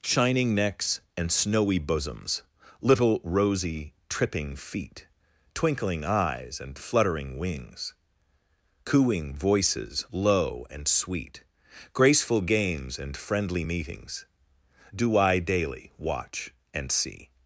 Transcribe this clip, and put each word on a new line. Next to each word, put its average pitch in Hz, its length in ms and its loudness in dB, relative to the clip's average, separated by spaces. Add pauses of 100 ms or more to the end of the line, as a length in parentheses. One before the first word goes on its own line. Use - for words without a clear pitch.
Shining 127 520 2
necks 101 440 0 (160)
and 87 160 -2
snowy 104 460 4
bosoms, 71 640 -2 (400)
Little 117 420 4
rosy, 90 720 0 (160)
tripping 76 460 -4
feet, - 520 -10 (460)
Twinkling 107 500 -2
eyes 76 560 -2
and 69 180 -10
fluttering 80 600 0
wings, 76 560 -8 (920)
Cooing 98 520 2
voices, 92 760 0
low 90 600 2
and 73 160 -6
sweet, - 560 -2 (500)
Graceful 131 480 4
games 85 560 -2
and 69 180 -8
friendly 92 480 -2
meetings, 82 640 -8 (680)
Do 113 220 2
I 95 220 4
daily 85 580 -2
watch - 560 -6 (220)
and 67 160 -6
see. - 400 -6 (140)